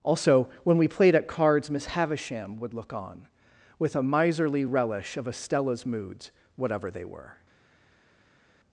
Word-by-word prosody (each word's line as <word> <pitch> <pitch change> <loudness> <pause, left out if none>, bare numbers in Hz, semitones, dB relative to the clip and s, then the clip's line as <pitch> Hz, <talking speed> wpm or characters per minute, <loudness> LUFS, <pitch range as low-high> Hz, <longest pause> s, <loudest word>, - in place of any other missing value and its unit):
Also, 135 -4 +4
when 170 -1 +5
we 160 -1 +5
played 185 0 +6
at 155 - +3
cards 150 -2 +2
Miss 145 0 -5
Havisham 135 - -4
would 120 0 -9
look 115 -2 -11
on, 90 -2 -11 0.5
with 155 -3 -2
a - - 0
miserly 150 0 +2
relish 120 -5 -2
of 130 -3 -7
Estella's 125 -1 -3
moods, 105 -7 -8 0.2
whatever - - -4
they - - -11
were. - - -17
140 Hz, 145 wpm, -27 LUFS, 115-155 Hz, 0.5 s, played